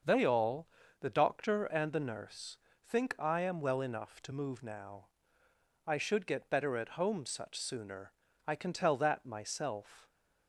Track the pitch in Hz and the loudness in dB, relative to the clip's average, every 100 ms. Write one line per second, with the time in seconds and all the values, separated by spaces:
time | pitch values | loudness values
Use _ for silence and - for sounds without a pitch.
0 | 156 240 175 120 110 139 165 _ - _ | 4 4 6 4 4 0 -10 _ -20 _
1 | 135 151 151 - - 208 208 160 156 156 | 0 4 4 4 0 0 0 0 0 0
2 | 135 107 107 - - - _ _ - - | -2 -4 -8 -12 -14 -16 _ _ -2 0
3 | - - 151 170 180 175 139 131 135 110 | 0 -2 0 2 0 0 0 0 0 -4
4 | 107 - - 135 139 123 117 104 101 101 | -8 -14 -10 -6 -4 -6 -8 -10 -12 -16
5 | 98 _ _ _ _ _ _ _ - 147 | -18 _ _ _ _ _ _ _ -2 -2
6 | - 208 - 135 - 143 143 120 113 - | 2 0 2 -4 2 2 2 0 -2 0
7 | 190 202 123 - 117 - - 123 101 95 | 0 0 -6 -8 -8 -8 -6 -6 -6 -10
8 | 98 _ _ _ - 151 180 165 175 131 | -12 _ _ _ -6 -4 -4 2 2 4
9 | 151 - 131 107 104 - 147 104 - - | 2 2 -4 -10 -8 -4 -4 -4 -10 -20
10 | - _ _ _ | -20 _ _ _